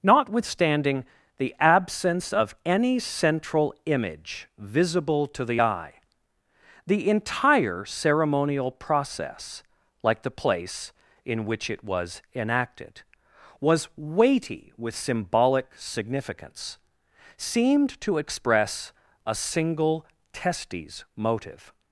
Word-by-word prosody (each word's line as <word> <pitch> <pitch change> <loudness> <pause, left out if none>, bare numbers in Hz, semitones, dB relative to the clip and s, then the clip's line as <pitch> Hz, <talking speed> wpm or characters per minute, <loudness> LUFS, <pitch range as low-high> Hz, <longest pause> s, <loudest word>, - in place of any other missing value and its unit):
Notwithstanding 170 - +4 0.3
the 130 -1 -3
absence 180 +1 +4
of 110 -1 +1
any 240 +9 +2
central 155 -7 +1
image 100 - -3
visible 155 - +1
to 135 -2 -6
the 120 -1 +1
eye, 115 -3 +1 0.9
the 200 +3 +2
entire 210 - +3
ceremonial 145 -3 +1
process, 145 +2 -4 0.4
like - - +2
the - - -5
place - - -3 0.3
in 115 -3 -3
which 110 0 -3
it - - -7
was 90 -3 -5
enacted, 125 +1 -3 0.6
was 160 +2 +3
weighty 225 - +2
with 115 0 -7
symbolic 125 +2 +2
significance, 125 +5 -7 0.6
seemed 270 +3 +2
to 200 -7 0
express 115 -7 0 0.3
a - - -1
single 160 -1 0 0.3
testes 90 - -6
motive. 110 0 -4
145 Hz, 95 wpm, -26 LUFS, 115-175 Hz, 0.9 s, Notwithstanding